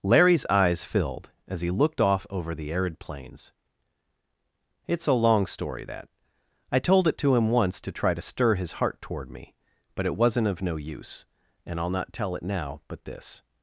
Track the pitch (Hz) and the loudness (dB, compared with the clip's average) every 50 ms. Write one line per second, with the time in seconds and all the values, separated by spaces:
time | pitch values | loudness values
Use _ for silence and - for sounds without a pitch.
0 | - 98 110 143 175 180 180 151 - - 95 101 95 90 87 - - - - 104 | 4 4 6 6 6 6 4 4 2 2 4 4 4 4 2 0 -4 0 0 0
1 | 80 69 65 - - - _ _ _ - 92 85 87 87 90 104 143 156 _ - | 0 0 -4 -8 -12 -16 _ _ _ -6 -4 -2 -2 -2 2 2 2 0 _ 2
2 | 113 98 98 95 - - 98 95 80 82 82 76 76 73 80 92 92 90 80 _ | 2 4 4 2 -2 -4 -6 -4 -4 -4 -6 -6 -4 -2 -2 0 0 -2 -4 _
3 | - - 76 71 65 64 - - - - _ _ _ _ _ _ _ _ _ _ | -10 -10 -10 -10 -10 -12 -14 -14 -16 -16 _ _ _ _ _ _ _ _ _ _
4 | _ _ _ _ _ _ _ _ _ _ _ _ _ _ _ _ _ - 170 170 | _ _ _ _ _ _ _ _ _ _ _ _ _ _ _ _ _ -6 -4 -2
5 | - 151 135 120 113 113 113 104 98 - - - 87 76 65 57 53 50 53 50 | 0 0 2 4 4 4 4 4 2 0 -4 -6 -6 -6 -6 -8 -8 -10 -10 -12
6 | 50 _ _ _ _ _ _ _ _ _ _ _ _ _ 131 131 - - 190 190 | -12 _ _ _ _ _ _ _ _ _ _ _ _ _ -2 0 2 4 4 4
7 | 180 170 - - - 139 131 123 113 107 117 123 104 90 - - - 101 - - | 4 2 0 2 2 4 4 4 4 4 4 4 2 2 0 -4 -6 -8 -6 0
8 | - 95 87 - - - - - 127 117 104 92 92 85 - - 127 101 - _ | 0 0 0 0 -4 -6 0 2 2 2 2 2 -2 -6 -2 -2 -2 -2 -2 _
9 | - - 87 73 65 65 65 62 62 - _ _ _ _ _ _ _ _ _ - | -10 -8 -8 -8 -8 -10 -12 -14 -14 -16 _ _ _ _ _ _ _ _ _ -2
10 | 92 90 76 92 117 120 113 123 110 107 92 - 95 90 82 78 73 76 76 - | -2 -2 2 2 2 2 4 2 0 0 0 0 -2 -2 -2 -2 -6 -8 -8 -10
11 | - - - - - _ _ _ _ _ _ _ _ - 82 85 85 90 92 92 | -10 -12 -12 -12 -14 _ _ _ _ _ _ _ _ -6 -4 -2 -2 -2 -2 -2
12 | - - - - 110 95 90 - - 92 101 90 76 71 71 73 _ _ 87 - | -4 -6 -6 -6 -6 -4 -4 -4 -4 -4 -4 -4 -4 -6 -8 -10 _ _ -14 -12
13 | _ - - - - - - - _ _ _ _ | _ -12 -12 -12 -12 -14 -16 -16 _ _ _ _